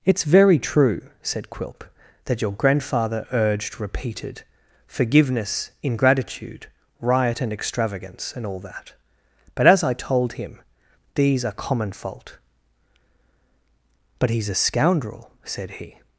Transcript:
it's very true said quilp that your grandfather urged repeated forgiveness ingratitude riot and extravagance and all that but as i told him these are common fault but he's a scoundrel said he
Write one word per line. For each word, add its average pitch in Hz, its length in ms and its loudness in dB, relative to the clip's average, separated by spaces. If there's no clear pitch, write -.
it's - 200 2
very 185 340 8
true 123 520 2
said - 280 -6
quilp - 340 -10
that 117 160 -2
your 104 100 0
grandfather 113 800 0
urged 107 480 0
repeated - 640 -6
forgiveness 127 840 0
ingratitude 127 840 0
riot 123 400 0
and 107 140 -2
extravagance 101 800 -6
and 120 100 -8
all 95 140 -6
that - 340 -14
but 131 120 4
as 185 160 6
i 135 100 0
told 127 400 0
him 87 260 -10
these 139 300 2
are 110 80 -2
common 113 400 -2
fault - 460 -12
but 120 120 0
he's 110 200 -2
a 95 60 -2
scoundrel 139 760 -2
said - 280 -10
he - 280 -16